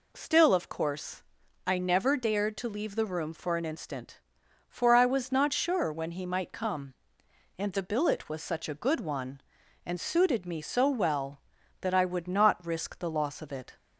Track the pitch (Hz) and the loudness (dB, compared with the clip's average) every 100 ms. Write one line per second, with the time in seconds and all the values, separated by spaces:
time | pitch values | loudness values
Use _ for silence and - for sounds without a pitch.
0 | _ - - 320 311 180 - - 151 147 | _ -18 4 6 8 6 0 -4 -2 -2
1 | - - - _ _ _ - 185 180 180 | -10 -16 -20 _ _ _ -2 -2 2 2
2 | 233 285 226 214 208 208 240 208 214 196 | 2 0 0 0 -2 -2 -6 -4 -4 -2
3 | 214 180 156 165 180 170 165 - - 131 | -2 -2 -4 -4 -2 -2 -2 -6 -8 -8
4 | - - _ _ _ _ _ - 240 240 | -10 -20 _ _ _ _ _ 0 6 6
5 | 247 269 240 262 285 - - 359 170 151 | 6 2 0 0 0 0 0 0 0 -2
6 | 165 170 180 180 185 - 226 156 139 - | -4 -4 -4 -4 -4 -6 -4 -4 -6 -16
7 | _ _ _ _ _ - 202 196 180 220 | _ _ _ _ _ -6 -2 -2 -2 0
8 | 339 196 - 156 - 160 - 147 254 311 | 2 0 -4 -8 -4 -6 -4 -2 -2 0
9 | 170 139 127 139 _ _ _ _ - 175 | -2 -4 -4 -10 _ _ _ _ -6 -6
10 | - 330 359 233 175 160 - - 277 254 | -2 2 2 0 -2 -8 -4 2 2 2
11 | 170 147 139 143 _ _ _ _ 185 185 | 0 0 -4 -10 _ _ _ _ 0 2
12 | 185 180 170 190 208 - 170 165 - - | 2 -2 -2 4 4 4 -4 -4 -4 -6
13 | 170 156 147 - 143 135 123 - _ | -2 0 -2 -4 -8 -8 -10 -20 _